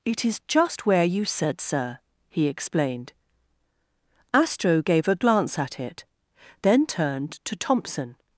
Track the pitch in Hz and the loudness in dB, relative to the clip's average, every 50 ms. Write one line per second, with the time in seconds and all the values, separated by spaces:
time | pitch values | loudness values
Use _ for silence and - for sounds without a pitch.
0 | _ 226 226 - - 233 214 - _ - - 302 339 330 - - - 214 190 175 | _ -4 -4 0 -2 -2 -2 -4 _ 0 2 2 2 2 -2 -2 2 2 4 4
1 | 170 175 180 202 208 - - - 175 151 - - - - 160 143 127 123 120 - | 4 2 2 0 -2 -4 -4 -2 -2 -2 -2 -4 -6 -4 -4 -2 -2 -4 -8 -14
2 | _ _ _ _ _ _ _ 170 151 143 139 - - - - 165 147 131 127 120 | _ _ _ _ _ _ _ 0 0 0 0 -4 -10 -2 0 0 0 0 -2 -6
3 | 123 - _ _ _ _ _ _ _ _ _ _ _ _ _ _ _ _ _ _ | -10 -14 _ _ _ _ _ _ _ _ _ _ _ _ _ _ _ _ _ _
4 | _ _ _ _ _ _ - 269 320 - - - - 185 165 160 151 - 170 160 | _ _ _ _ _ _ 2 2 2 2 -2 -2 2 2 2 2 2 4 2 2
5 | 156 196 196 180 - 233 220 208 165 151 - - 139 - - - 127 120 - - | 4 2 0 2 2 2 2 2 0 -2 -4 -6 -6 -6 -6 -10 -10 -10 -10 -14
6 | - _ _ _ _ _ _ _ - - - _ - 196 220 262 311 - - - | -20 _ _ _ _ _ _ _ -20 -20 -20 _ 2 4 4 4 4 2 0 -2
7 | 160 143 139 135 139 156 - - _ - 214 - - - 269 233 - - - - | -2 -2 -2 -4 -6 -8 -10 -12 _ -10 -8 -6 0 0 0 0 0 -6 -8 -8
8 | 135 120 120 _ _ _ _ | -8 -8 -12 _ _ _ _